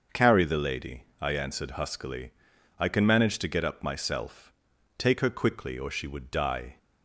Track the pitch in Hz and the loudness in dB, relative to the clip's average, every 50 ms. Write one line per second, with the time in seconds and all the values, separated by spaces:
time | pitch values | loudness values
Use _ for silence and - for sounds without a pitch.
0 | _ _ _ - 123 123 113 95 87 73 80 76 73 71 65 64 - 65 64 65 | _ _ _ 6 8 8 8 8 6 4 2 0 0 -2 -4 -4 -6 -10 -12 -14
1 | - _ _ _ 78 73 73 71 69 67 - - - 69 67 80 76 - - - | -16 _ _ _ -4 -2 -2 -2 -4 -6 -6 -8 -8 -8 -6 -6 -6 -6 -6 -10
2 | - 65 64 62 64 60 _ _ _ _ _ _ _ _ _ _ 87 90 - 107 | -8 -10 -8 -10 -10 -14 _ _ _ _ _ _ _ _ _ _ -2 0 2 4
3 | 104 107 110 113 113 107 - - - 82 - 85 78 78 - - - 73 69 - | 4 6 6 6 4 2 0 -2 -6 -2 -2 -2 -2 -2 -4 -4 -6 -6 -6 -6
4 | - - 78 62 57 - - - - _ _ _ _ _ _ _ _ _ _ - | -6 -4 -4 -4 -6 -8 -14 -20 -20 _ _ _ _ _ _ _ _ _ _ -2
5 | - 123 131 - 131 127 - - - 113 - - - 69 64 64 67 69 - - | 0 0 2 2 0 -2 -2 0 -2 -2 -2 -2 -10 -10 -8 -8 -8 -8 -8 -8
6 | - 71 69 71 65 64 - 76 71 67 64 62 60 62 - _ _ _ _ _ | -8 -8 -10 -10 -12 -4 -4 -2 -2 -2 -2 -4 -8 -12 -18 _ _ _ _ _